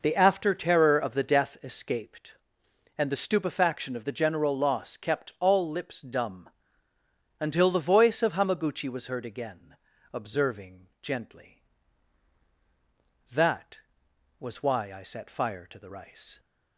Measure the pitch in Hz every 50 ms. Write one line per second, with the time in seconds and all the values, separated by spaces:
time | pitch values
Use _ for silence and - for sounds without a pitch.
0 | - 151 156 196 185 196 185 - - 208 180 - - 165 175 165 160 151 147 147
1 | 143 135 113 135 131 - 143 139 135 - - - - 131 - - - - 131 117
2 | 104 _ _ - _ - - _ _ _ _ _ _ _ _ _ _ _ _ -
3 | 147 139 139 - - - 214 208 - 175 - - 180 170 156 - - 131 127 117
4 | 107 139 123 - 156 156 160 156 151 147 139 131 143 143 131 110 - - - -
5 | - 165 156 - - - - _ 180 190 202 196 180 160 151 175 170 - - -
6 | - 127 117 127 120 107 95 90 85 - _ _ _ _ _ _ _ _ _ _
7 | _ _ _ _ _ _ _ _ 156 151 147 165 180 185 175 175 143 165 185 214
8 | 233 233 208 - 233 214 156 185 202 190 185 156 160 151 - - - 135 123 127
9 | - - 127 123 110 117 104 120 117 110 - - - - - _ _ _ _ _
10 | _ _ - 120 104 104 127 143 143 131 110 101 95 95 92 92 92 _ _ _
11 | - - 139 120 107 _ - - - - _ _ _ _ _ _ _ _ _ _
12 | _ _ _ _ _ _ _ _ _ _ _ _ _ _ _ _ _ _ _ _
13 | _ _ _ _ _ - 123 139 165 165 127 - - _ - - _ _ _ _
14 | _ _ _ _ _ _ _ _ 139 123 110 - - 139 131 120 104 101 95 98
15 | 95 - - 113 107 - - - 131 113 101 90 87 _ - 104 - 92 95 95
16 | 90 - - - - - - - _ _ _ _ _ _ _